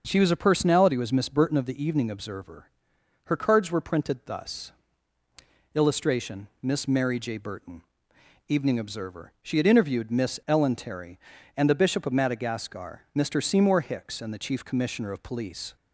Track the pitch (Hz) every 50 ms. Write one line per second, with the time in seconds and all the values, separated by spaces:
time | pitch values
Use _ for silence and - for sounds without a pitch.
0 | - - - 196 196 175 170 - - 202 180 - - 175 170 180 196 185 139 123
1 | 123 107 131 131 123 - 135 147 160 160 156 143 127 127 123 131 147 160 156 147
2 | 123 110 104 95 - 107 98 95 92 - 80 76 - _ _ _ _ _ _ _
3 | _ _ _ _ _ - 170 - - - 220 214 190 165 170 165 - - 175 156
4 | 147 - 135 123 _ - 107 90 - - - - - - _ _ _ _ _ _
5 | _ _ _ _ _ _ _ - _ _ _ _ _ _ _ 151 151 147 135 -
6 | - 156 127 120 - - 107 98 104 _ _ _ - 127 143 139 - - 131 135
7 | 131 127 123 120 113 120 113 107 104 107 98 87 _ - 87 80 _ _ _ _
8 | _ _ _ _ _ _ _ _ _ _ 147 143 135 139 127 117 107 101 - 110
9 | 95 95 90 85 85 - _ _ _ - - 151 151 190 226 240 185 143 127 117
10 | 113 110 117 123 131 123 - - _ - 151 156 147 135 120 - - 123 98 90
11 | 87 87 87 _ _ - - - - _ _ - 143 147 143 139 190 180 - 196
12 | - 143 127 135 135 127 123 110 123 117 113 110 - - - 98 90 85 80 -
13 | _ _ _ 147 143 - - 151 - - - 196 202 196 190 175 - - 123 92
14 | _ - - - 117 110 107 101 - - 135 127 - - - 123 127 120 - -
15 | 113 101 98 - - - 127 120 113 92 82 - - - - _ _ _